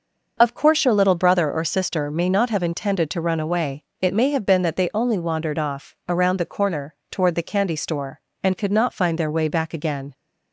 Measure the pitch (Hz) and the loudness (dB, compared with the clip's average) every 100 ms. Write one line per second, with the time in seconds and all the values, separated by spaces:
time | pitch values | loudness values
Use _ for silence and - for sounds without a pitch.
0 | _ _ _ _ 233 - 302 311 262 208 | _ _ _ _ 2 4 2 4 2 4
1 | 196 175 180 185 151 - 165 190 185 160 | 4 4 4 4 2 -2 -2 -2 -2 -2
2 | 147 156 180 190 233 214 175 170 208 190 | -2 0 2 2 0 0 -2 -2 -2 0
3 | 160 175 165 165 156 175 151 139 _ _ | -2 -2 -2 -2 -2 -2 -2 -6 _ _
4 | 185 202 269 294 202 185 175 160 180 214 | 0 2 2 0 2 2 2 0 -2 0
5 | 247 202 165 160 156 151 151 139 - _ | 0 0 -2 -2 -2 -2 -4 -6 -12 _
6 | - 175 180 185 - - 202 160 143 _ | -4 0 2 0 -4 0 -2 -2 -8 _
7 | _ - 185 165 - 202 196 156 - 147 | _ 0 0 0 -2 -2 0 -2 -4 -4
8 | 139 139 _ _ 190 185 202 208 247 - | -6 -10 _ _ -2 0 0 2 0 0
9 | 175 160 156 156 156 160 160 156 156 143 | -2 0 0 0 0 0 -4 -4 -4 -4
10 | 139 - _ _ _ | -8 -14 _ _ _